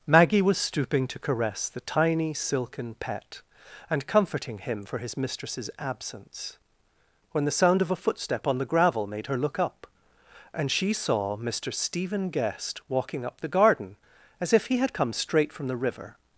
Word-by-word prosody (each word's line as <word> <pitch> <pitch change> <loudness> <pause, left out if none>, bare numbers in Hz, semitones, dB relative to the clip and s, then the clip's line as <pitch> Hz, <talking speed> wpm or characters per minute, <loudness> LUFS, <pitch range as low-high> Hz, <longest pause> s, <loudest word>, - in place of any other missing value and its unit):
Maggie 165 +6 +8
was 195 -1 +4
stooping 135 -2 0
to - - -8
caress 115 -8 -1
the 125 - -10
tiny 160 +1 +2
silken 125 -4 -3
pet, - - -8 0.5
and 140 -3 -1
comforting 180 - +2
him 100 +1 -6
for 110 +5 -6
his 120 0 -7
mistress's 130 -2 -4
absence, - - -8 0.8
when 150 -2 +1
the 145 - +1
sound 185 +3 +5
of 190 - +1
a 185 - +1
footstep - - -2
on 135 -2 +2
the 135 - -1
gravel 165 - +3
made 105 +3 -7
her 135 -2 -1
look 145 +2 -2
up, - - -2 0.7
and 140 -4 -1
she 195 +8 +2
saw 105 - 0
Mister 115 0 -4
Stephen 185 +2 -2
Guest - - -3
walking 130 0 -2
up - - -7
the 160 - -5
garden, 185 - +5 0.4
as 175 - -2
if 225 - +6
he 255 - +2
had 265 +1 +1
come 115 - 0
straight 155 +4 +2
from 140 - -7
the 130 -1 -2
river. 125 -1 -4
145 Hz, 175 wpm, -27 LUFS, 120-175 Hz, 0.8 s, Maggie